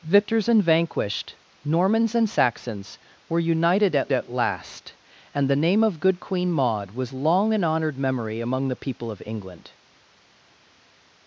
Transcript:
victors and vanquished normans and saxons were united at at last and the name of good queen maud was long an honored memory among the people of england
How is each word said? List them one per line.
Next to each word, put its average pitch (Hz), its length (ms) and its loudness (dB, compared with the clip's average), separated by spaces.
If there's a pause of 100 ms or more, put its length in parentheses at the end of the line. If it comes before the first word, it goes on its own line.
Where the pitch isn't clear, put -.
victors 202 460 2
and 220 140 4
vanquished 160 720 0 (260)
normans 196 520 2
and 233 120 2
saxons 117 720 -2 (320)
were 165 100 0
united 170 560 2
at 135 160 0
at 120 160 -2
last 113 680 -4 (380)
and 143 160 0
the 139 60 2
name 175 300 2
of 180 160 -2
good 185 180 2
queen 180 320 -2
maud 113 400 0
was 123 220 -6
long 175 420 2
an 208 80 0
honored 160 340 -2
memory 123 440 -2
among 131 260 -2
the 131 160 -4
people 117 300 -6
of 95 120 -10
england 95 500 -10 (1500)